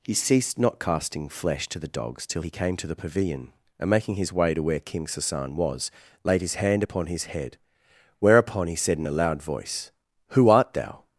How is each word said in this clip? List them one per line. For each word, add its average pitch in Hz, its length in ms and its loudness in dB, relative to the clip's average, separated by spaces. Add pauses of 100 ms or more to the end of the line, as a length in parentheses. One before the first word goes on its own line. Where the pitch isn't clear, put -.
He 113 100 -6
ceased - 440 2
not 120 220 2
casting 78 500 -4
flesh 76 400 -4
to - 100 -8
the 76 80 -8
dogs 62 380 -8
till - 160 -6
he 82 120 -6
came 92 260 -2
to 87 100 -10
the 78 100 -6
pavilion 78 560 -4 (260)
and, 92 120 -2
making 107 240 0
his 95 180 -4
way 85 220 2
to 80 80 -2
where 78 180 0
King 80 260 -8
Sasan 69 480 -6
was, 76 360 -4 (340)
laid 92 160 4
his 87 140 -4
hand 101 280 2
upon 92 260 -4
his 82 180 -6
head; 71 320 -8 (640)
whereupon 104 500 6
he 85 80 -4
said 82 220 0
in 78 100 -4
a 71 40 -2
loud 78 300 0
voice, - 500 -8 (400)
"Who 127 180 8
art 117 240 6
thou?" 53 320 -8 (140)